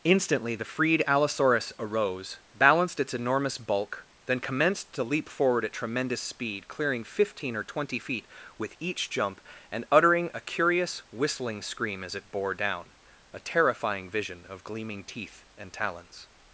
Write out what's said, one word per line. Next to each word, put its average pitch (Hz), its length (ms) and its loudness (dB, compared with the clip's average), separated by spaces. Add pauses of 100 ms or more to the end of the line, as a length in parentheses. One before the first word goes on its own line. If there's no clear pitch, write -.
Instantly 143 520 4
the 110 100 -4
freed 156 400 2
allosaurus 139 720 4
arose, 104 640 -2 (160)
balanced 160 440 6
its 135 140 0
enormous 131 460 0
bulk, 104 480 -2 (180)
then 127 140 0
commenced 147 540 0
to 135 100 -2
leap 147 260 -2
forward 123 340 4
at 107 100 -4
tremendous 123 480 -4
speed, 104 460 -8
clearing 135 360 -2
fifteen 143 520 -2
or 107 80 -4
twenty 135 360 -4
feet 117 280 -6 (320)
with - 220 -6
each 170 300 -4
jump 101 320 -2 (280)
and 117 220 -6
uttering 170 420 6
a 113 60 -8
curious, 175 640 -2 (100)
whistling 113 500 -4
scream 101 400 -6
as 90 140 -10
it - 160 -10
bore 98 220 -2
down, 92 380 -4 (420)
a 95 60 -12
terrifying 110 720 0
vision 90 360 -6
of 92 180 -14
gleaming 107 400 -8
teeth - 400 -12 (140)
and 98 160 -14
talons. 87 540 -8 (260)